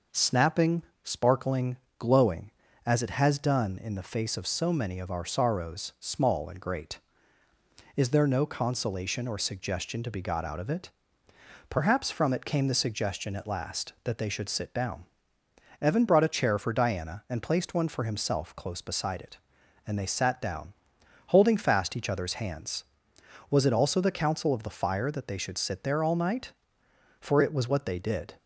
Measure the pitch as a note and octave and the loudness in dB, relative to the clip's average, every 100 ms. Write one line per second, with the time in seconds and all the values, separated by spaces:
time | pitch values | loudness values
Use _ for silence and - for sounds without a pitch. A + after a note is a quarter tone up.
0 | _ - - B2 B2+ - E3 E3+ - _ | _ -4 2 4 4 4 2 2 -4 _
1 | - - A#2+ C3 C3+ C3 B2+ B2 _ _ | -12 2 4 4 2 0 -2 -6 _ _
2 | A2+ C3 A2+ F2 G2 _ _ _ - A#2+ | 4 6 6 2 -8 _ _ _ -2 0
3 | A#2 F#2 C#3+ C#3+ D3 C#3 G#2 F#2 A2 F#2+ | 0 2 2 4 2 2 0 -4 -6 -6
4 | - A#2 A2+ - F#2 - E3+ E3 G2+ F#2 | -4 -4 -4 -4 -6 -2 0 0 -2 -4
5 | F#2 F2 F2 - A#2+ G2+ E2 E2+ - _ | -4 -6 -4 0 2 2 -4 -8 -12 _
6 | - - C3+ E2 D#2+ F2+ F2+ F2 D2 - | -12 0 0 0 -4 -8 -4 -6 -6 -16
7 | _ _ _ _ _ _ _ - - - | _ _ _ _ _ _ _ -20 -8 -2
8 | B2 D3 D3 C3 D3 - A#2+ B2 A2 F#2+ | 2 4 4 2 0 0 -2 0 -4 -4
9 | F#2+ - B2 G2+ - G2+ - F2+ - A#2 | -4 -4 -6 -4 -6 -4 -4 -4 -4 -6
10 | A#2 G2+ F2+ E2 E2 D#2 G2+ E3+ - _ | -6 -6 -4 -4 -4 -6 -4 -6 -8 _
11 | _ _ _ _ - - _ - D3+ C4 | _ _ _ _ -20 -20 _ 0 2 2
12 | - - D3 B2+ - C#3+ C3+ A#2+ B2 G#2+ | 0 0 0 0 0 0 2 2 0 -2
13 | G2+ - G#2+ G2 G#2 F#2+ D#2+ - - _ | -4 -2 -6 -6 -4 -4 -4 -8 -10 _
14 | B2 A2+ G#2+ - G2+ - G#2 B2 B2 E2+ | -6 -4 -4 -4 -6 -6 -4 -4 -4 -6
15 | F2 _ _ _ _ _ _ - D3 G#3 | -14 _ _ _ _ _ _ 0 2 4
16 | A#3+ D#3+ D#3 - A#2+ G#2 - A2+ A#2+ F#2 | 6 6 6 2 2 2 0 2 0 0
17 | D#2+ F#2 _ A#2+ - E3+ - E3+ E3 - | -6 -10 _ -6 0 0 0 -2 -2 -2
18 | A2+ G#2+ - E2+ E2 - F#2+ F2 - - | -4 -4 -2 -4 -4 -10 -10 -8 -6 -4
19 | G2+ F2+ - - _ _ _ _ - G#2 | -4 -6 -10 -20 _ _ _ _ -4 -4
20 | F#2+ - B2+ C3 G2+ D#2 E2 - _ _ | -2 0 0 0 -6 -6 -10 -20 _ _
21 | _ _ - F3+ G#3 G#3+ - G#2 F2+ A#2+ | _ _ 4 6 6 4 4 4 2 -4
22 | - F#2+ F2+ - G#2 D#2 A2 - - _ | -4 -4 -4 -4 -6 -8 -10 -10 -12 _
23 | _ _ - - - C#3+ C3+ A2+ C#3+ F#3 | _ _ -20 -20 2 4 4 4 4 2
24 | F#3 - D3+ D#3+ D#3 A#2+ A2 - F2+ F#2+ | 0 0 -2 0 -2 -2 -4 -4 -2 0
25 | B2+ D3+ - G2 - F#2 - G2 C3+ D3 | -2 -4 -6 -6 -6 -6 -6 -4 -2 0
26 | D#3+ E3+ E3+ B3+ - _ _ _ _ _ | 0 0 0 -2 -8 _ _ _ _ _
27 | _ _ - C#3+ D3 D3+ A#2+ C#3 - F2+ | _ _ 2 4 4 0 0 0 0 -4
28 | F2+ F2+ - - | -2 -4 -6 -16